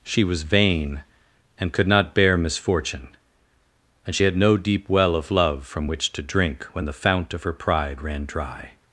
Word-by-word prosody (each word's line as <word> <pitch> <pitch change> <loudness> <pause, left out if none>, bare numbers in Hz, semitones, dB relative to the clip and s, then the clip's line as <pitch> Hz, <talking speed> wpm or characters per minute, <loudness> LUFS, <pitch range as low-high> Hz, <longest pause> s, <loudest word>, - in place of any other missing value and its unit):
She 115 - +1
was 90 -4 -2
vain, 75 -5 +2 0.6
and 90 -3 -4
could 100 - +1
not 100 0 +4
bear 95 -2 +6
misfortune; 85 -2 -2 0.9
and - - -6
she - - +3
had 95 -2 +3
no 105 +3 +5
deep 100 0 -2
well 95 -2 +4
of 80 -3 -4
love 70 -1 +1
from 75 0 -6
which 80 - -2
to - - -7
drink 80 -1 -1
when - - -5
the 75 - -6
fount 90 +2 0
of - - -8
her - - -3
pride 70 -3 -2
ran 75 -2 -7
dry. - - -9
85 Hz, 190 wpm, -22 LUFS, 75-95 Hz, 0.9 s, bear